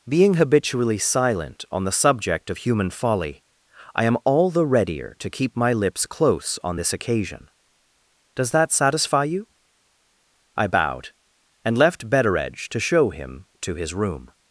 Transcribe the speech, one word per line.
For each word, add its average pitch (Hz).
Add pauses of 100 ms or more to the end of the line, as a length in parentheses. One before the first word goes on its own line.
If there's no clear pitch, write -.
"Being 180
habitually 131
silent 101
on 95
the 95
subject 107
of 92
human 104
folly, 90 (520)
I 113
am 117
all 160
the 165
readier 87
to -
keep 131
my 120
lips 101
close -
on 87
this 82
occasion. 98 (840)
Does 127
that 160
satisfy 139
you?" 180 (1080)
I 107
bowed, 78 (540)
and 113
left 135
Betteredge 92
to 117
show 147
him 69 (160)
to 92
his 82
room. 85 (200)